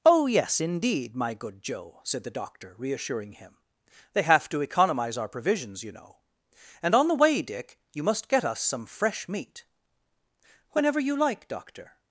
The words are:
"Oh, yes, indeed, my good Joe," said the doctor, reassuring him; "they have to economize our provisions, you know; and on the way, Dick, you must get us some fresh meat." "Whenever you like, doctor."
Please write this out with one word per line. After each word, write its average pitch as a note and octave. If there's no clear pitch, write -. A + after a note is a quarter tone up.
"Oh, D#4+
yes, A3
indeed, E3
my A#2+
good G#2
Joe," F#2
said A#2+
the A#2+
doctor, G2
reassuring A#2
him; G2
"they G3+
have D#3
to D3
economize C3+
our A2+
provisions, A#2+
you G#2+
know; -
and F3
on C#4+
the E4+
way, C#4+
Dick, A2+
you D3
must G#3
get C4
us A#2
some A#2
fresh -
meat." -
"Whenever D4
you C#4+
like, C#4
doctor." -